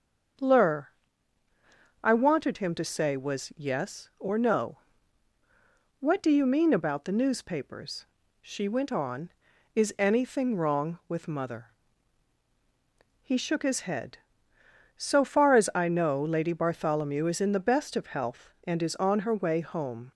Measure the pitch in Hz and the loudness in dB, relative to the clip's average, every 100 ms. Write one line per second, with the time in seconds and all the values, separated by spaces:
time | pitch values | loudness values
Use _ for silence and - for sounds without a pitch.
0 | _ _ _ _ 262 254 180 151 135 _ | _ _ _ _ 4 6 6 2 -8 _
1 | _ _ _ _ _ _ _ _ _ _ | _ _ _ _ _ _ _ _ _ _
2 | 220 226 269 311 294 190 185 170 160 - | 2 4 4 2 0 -2 -4 -4 -6 -2
3 | 151 139 135 135 - - 143 131 196 - | -2 0 -4 -6 -8 -10 -4 -4 -4 -10
4 | - _ 208 214 240 160 117 - _ _ | -20 _ -4 0 2 0 -2 -10 _ _
5 | _ _ _ _ _ _ _ _ _ _ | _ _ _ _ _ _ _ _ _ _
6 | 269 392 330 285 262 285 330 208 160 143 | -2 0 4 4 4 2 2 2 0 -4
7 | - 208 269 247 - 160 - - - - | -2 0 0 -2 -6 -8 -8 -14 -14 -16
8 | _ _ _ _ - - 202 240 277 220 | _ _ _ _ -16 -6 -4 -2 -2 -4
9 | 135 123 175 _ _ _ _ - 214 - | -4 -6 -10 _ _ _ _ 0 0 2
10 | 202 233 254 - 254 202 156 143 156 170 | 2 2 0 -2 -2 0 0 0 -2 -8
11 | _ 170 - 147 131 113 120 _ _ _ | _ -8 -6 -6 -6 -10 -14 _ _ _
12 | _ _ _ _ _ _ _ _ _ _ | _ _ _ _ _ _ _ _ _ _
13 | _ _ _ 254 - 311 277 254 - 135 | _ _ _ -4 -2 -2 -2 -4 -4 -6
14 | - - _ _ _ _ _ _ _ _ | -8 -16 _ _ _ _ _ _ _ _
15 | - 285 262 294 285 254 196 180 175 175 | 2 2 4 4 8 6 6 0 0 2
16 | 165 139 151 160 160 170 165 165 170 151 | 2 0 0 0 0 0 -2 0 -2 -2
17 | 147 143 165 170 202 202 190 269 - 226 | -2 -2 -2 0 0 0 2 0 0 -8
18 | - 147 120 - - _ - 170 165 - | -6 -6 -6 -8 -20 _ -6 -2 -2 0
19 | 190 208 208 214 170 160 156 175 139 117 | 0 0 0 -2 0 -2 -2 -6 -6 -8
20 | 123 | -14